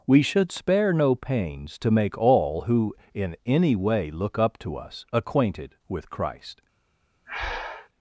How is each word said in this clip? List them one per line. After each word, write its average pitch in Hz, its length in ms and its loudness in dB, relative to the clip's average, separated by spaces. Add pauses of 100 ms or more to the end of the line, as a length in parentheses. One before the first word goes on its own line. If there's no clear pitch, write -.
We 139 160 8
should 190 280 0
spare 196 420 0
no 147 200 4
pains 82 680 -4
to 113 120 2
make 107 260 2
all, 87 440 2
who 113 340 0 (180)
in 92 220 -4 (100)
any 139 300 2
way 98 340 0
look 87 300 -4
up 110 200 0
to 80 160 -8
us, - 380 -14
acquainted 107 640 -2 (120)
with 82 220 -6
Christ. - 520 -8 (1400)